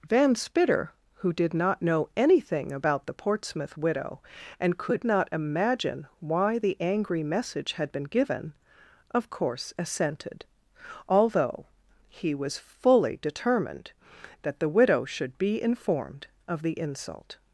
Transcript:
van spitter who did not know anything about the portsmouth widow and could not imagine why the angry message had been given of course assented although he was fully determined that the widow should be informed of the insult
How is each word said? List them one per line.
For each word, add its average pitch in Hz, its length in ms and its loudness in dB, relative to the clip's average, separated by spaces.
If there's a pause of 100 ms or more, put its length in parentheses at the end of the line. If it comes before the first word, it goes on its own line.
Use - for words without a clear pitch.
van 262 260 4
spitter - 580 2 (240)
who 180 160 -2
did 165 220 0
not 175 300 0
know 160 340 0
anything 240 540 4
about 139 340 0
the - 80 -8
portsmouth - 640 -6
widow 151 460 -4 (360)
and 175 200 0
could - 260 -2
not 208 260 2
imagine 156 760 -2 (140)
why 185 380 0
the 208 220 0
angry 180 420 0
message 151 500 -4
had 147 200 -6
been 143 120 -4
given 156 500 -2 (560)
of - 180 -2
course - 500 -4
assented - 680 -4 (600)
although 196 600 2 (420)
he 156 260 -4
was 139 240 -6
fully 233 600 4
determined 156 760 -2 (480)
that 147 180 -6
the 156 120 0
widow 175 340 4
should - 340 -8
be 208 220 0
informed 156 680 -2 (200)
of 160 140 -4
the 160 180 -2
insult - 560 -8 (180)